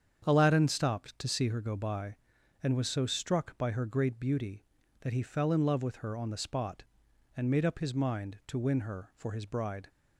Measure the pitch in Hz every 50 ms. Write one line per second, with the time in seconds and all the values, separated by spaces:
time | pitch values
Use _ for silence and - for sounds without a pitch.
0 | _ _ _ _ - 156 147 151 151 151 156 156 156 139 - - - 131 113 104
1 | - - - _ - 127 - - 135 117 110 120 104 113 107 98 110 107 104 98
2 | 98 101 104 _ _ _ _ _ _ _ _ _ - 135 127 127 123 - - 147
3 | 131 123 - - - - 185 170 - - - _ 127 120 104 127 123 110 107 135
4 | 135 131 120 113 123 131 143 139 123 101 98 104 _ _ _ _ _ _ _ _
5 | - 131 117 127 123 - - 147 147 151 165 160 151 147 147 127 127 123 - -
6 | - 110 110 117 117 110 107 - - - - 131 117 95 90 - - _ _ _
7 | _ _ _ _ _ _ _ - 123 123 135 151 160 170 - - 160 135 123 135
8 | 135 131 117 104 101 101 101 107 _ - - 127 117 135 139 131 107 113 101 92
9 | 92 - _ _ - 113 107 113 104 98 - 120 113 104 98 98 95 - _ _
10 | _ _ _